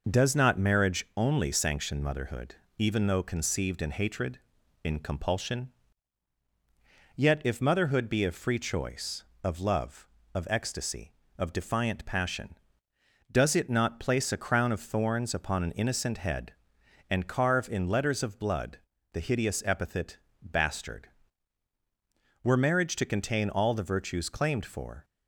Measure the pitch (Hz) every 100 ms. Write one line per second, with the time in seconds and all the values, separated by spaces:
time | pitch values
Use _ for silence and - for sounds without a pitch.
0 | - 113 135 147 131 95 98 101 98 90
1 | - - 120 147 73 - 80 71 - 71
2 | 71 69 65 64 60 - _ - 107 110
3 | 101 95 90 85 80 - 95 87 78 -
4 | 107 - 123 127 _ _ _ _ 80 76
5 | - 71 - 92 - 123 127 _ _ _
6 | _ _ _ _ _ _ _ _ _ -
7 | _ - 147 151 123 113 131 175 165 135
8 | 113 107 95 - - 120 - 90 62 60
9 | - - - _ 92 82 98 90 65 -
10 | - _ _ 95 85 113 - - - -
11 | 55 _ _ - 87 90 - 113 117 107
12 | - 92 90 - - - _ _ _ _
13 | _ _ _ 123 147 170 - 117 113 -
14 | - 131 - 101 - 120 120 107 - 110
15 | 110 117 120 98 - 95 85 - 117 123
16 | 123 113 92 67 62 _ _ _ _ _
17 | _ 92 90 - 127 127 - 104 90 113
18 | 143 135 123 - 104 82 60 - _ _
19 | _ 87 80 120 110 - 101 95 - 90
20 | 82 - _ _ 87 82 78 - - 53
21 | - _ _ _ _ _ _ _ _ _
22 | _ _ _ _ 120 127 139 175 170 -
23 | 117 104 - 110 104 98 110 110 90 95
24 | - 87 82 - 151 120 - - 60 65
25 | - _